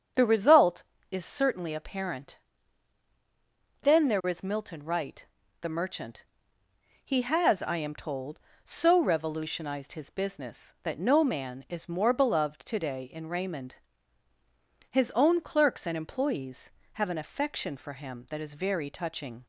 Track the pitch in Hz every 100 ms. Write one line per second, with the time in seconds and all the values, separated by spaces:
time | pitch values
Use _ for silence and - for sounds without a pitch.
0 | _ - 226 220 214 311 180 - _ _
1 | _ 185 - - 269 180 170 156 - 196
2 | 190 131 139 - _ _ _ _ _ _
3 | _ _ _ _ _ _ _ _ 277 320
4 | 294 202 180 175 190 214 214 156 151 170
5 | 139 - - _ _ _ 165 160 - -
6 | 117 - _ _ _ _ _ _ _ _
7 | _ 262 240 320 339 196 - 170 151 151
8 | - 135 131 160 _ _ - - 330 359
9 | 240 160 160 156 156 - 151 143 139 -
10 | 143 - 196 - 127 - - _ 175 131
11 | 202 302 294 151 131 127 - 170 - 175
12 | 220 247 262 170 151 143 - 220 160 131
13 | 131 160 160 175 190 151 127 - _ _
14 | _ _ _ _ _ _ _ _ _ 262
15 | 247 226 302 349 - 302 294 - 175 165
16 | 160 - 285 160 131 127 - _ _ -
17 | 196 170 147 - 294 - 185 143 - 131
18 | 139 123 127 151 151 147 190 190 143 -
19 | 170 - 139 117